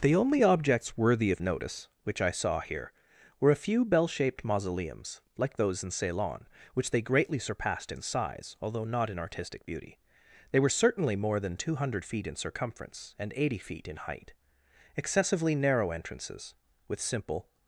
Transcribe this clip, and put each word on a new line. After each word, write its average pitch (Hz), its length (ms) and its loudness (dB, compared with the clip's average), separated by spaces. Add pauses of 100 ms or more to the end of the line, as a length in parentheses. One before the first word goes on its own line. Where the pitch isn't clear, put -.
The 143 140 6
only 269 260 4
objects 160 560 4
worthy 113 340 6
of 90 120 2
notice - 480 -4 (160)
which - 160 -4
I 90 100 4
saw 82 300 0
here, 71 300 -8 (480)
were 139 120 6
a - 140 0
few 233 200 2
bell 170 220 4
shaped - 360 -2
mausoleums, 90 760 -4 (160)
like 131 200 -2
those 98 260 0
in 95 80 -6
Ceylon, 90 560 -4 (260)
which - 180 -2
they 117 120 2
greatly 135 360 2
surpassed - 540 -4
in 65 80 -10
size, - 600 -6
although 110 240 -4
not 113 260 -2
in 90 80 -6
artistic - 460 -8
beauty; - 340 -8 (540)
they 135 80 6
were 139 80 4
certainly 170 480 4
more 104 240 2
than 90 160 -2
two 160 180 -2
hundred 127 300 -2
feet 95 240 -4
in 71 80 -8
circumference, - 800 -8
and 104 160 -6
eighty 135 240 0
feet - 300 -10
in 82 80 -8
height. - 380 -10 (600)
Excessively 160 580 2
narrow 135 380 2
entrances, - 640 -10 (320)
with 104 140 -4
simple - 480 -4 (180)